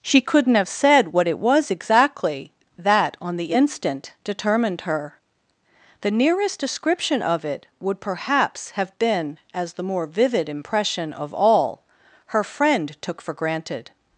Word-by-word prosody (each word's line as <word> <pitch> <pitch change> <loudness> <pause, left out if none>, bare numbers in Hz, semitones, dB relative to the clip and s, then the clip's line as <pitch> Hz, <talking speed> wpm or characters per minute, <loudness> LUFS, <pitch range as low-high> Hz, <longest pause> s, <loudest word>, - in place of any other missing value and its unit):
She 275 - +6
couldn't 260 -2 +3
have 200 -3 +3
said 280 -3 +5
what 175 0 +3
it 165 - 0
was 275 +6 +3
exactly 220 - +2 0.2
that 205 +3 +3
on 175 0 -6
the 170 -1 -5
instant 250 - 0
determined 210 -2 -1
her; 155 -3 -5 0.8
the 205 - 0
nearest 340 - +1
description 300 0 -1
of 165 -1 -1
it 145 -2 -7
would 195 +1 -3
perhaps 220 +9 -1
have 195 -1 -5
been 175 -10 -1
as 175 -2 -5
the 180 - -8
more 185 -3 -3
vivid 220 - +1
impression 165 +2 -3
of 145 0 -9
all 215 +2 +3 0.4
her 215 -2 0
friend 275 - 0
took 175 - -8
for 165 - -7
granted. 160 +1 -5
195 Hz, 150 wpm, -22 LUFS, 165-250 Hz, 0.8 s, She